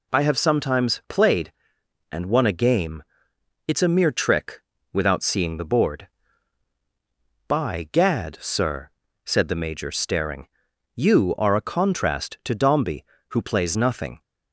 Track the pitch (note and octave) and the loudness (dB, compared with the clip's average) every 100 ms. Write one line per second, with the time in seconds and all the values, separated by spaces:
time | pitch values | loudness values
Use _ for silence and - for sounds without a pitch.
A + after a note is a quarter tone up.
0 | _ C3 D3 C#3 E3 D3+ C#3 B2+ B2 - | _ 0 2 2 0 0 0 0 0 -2
1 | _ - G#3 G2 D#2 _ _ _ _ _ | _ 2 4 2 -2 _ _ _ _ _
2 | _ E2+ F2+ A#2 A#2 F2 A#2+ A#2 E2 D#2 | _ -8 0 2 2 2 2 2 -2 -8
3 | - _ _ _ _ _ - D3+ F3 F3 | -14 _ _ _ _ _ -6 0 2 4
4 | E3+ - - E2+ - - _ _ _ G2 | 2 0 2 0 0 -20 _ _ _ 0
5 | F#2 F2+ - G2 E2+ D#2+ D#2+ A#2+ F2 D2 | 2 0 -2 -2 -2 -4 0 2 2 -2
6 | - _ _ _ _ _ _ _ _ _ | -16 _ _ _ _ _ _ _ _ _
7 | _ _ _ _ _ D3+ C3+ E2+ D#2+ D#3+ | _ _ _ _ _ -2 -2 -6 -2 2
8 | F#3+ C#3 D#2+ - - - E2+ C#2 C2+ _ | 2 0 -4 -10 -8 -2 -2 -2 -12 _
9 | _ _ - A2+ D#2+ E2+ D#2+ D#2 C#2+ - | _ _ -2 0 0 -2 -4 -6 -8 -6
10 | - F2 D#2 C2+ A#1+ _ _ _ _ - | -4 -2 -2 -8 -14 _ _ _ _ -2
11 | E3 G3 F#2 - G#2 G2+ - E3 G3 F3+ | 2 4 2 0 2 0 0 -2 0 0
12 | E2+ C#2+ - - - A2 C3+ D3 G2+ C#2+ | -2 -2 -8 -12 -6 2 2 2 0 -6
13 | _ _ _ A#2+ - G#2 F2 F#2+ B2 - | _ _ _ -4 0 -2 0 0 0 -2
14 | C2+ A#1+ _ _ _ | -8 -10 _ _ _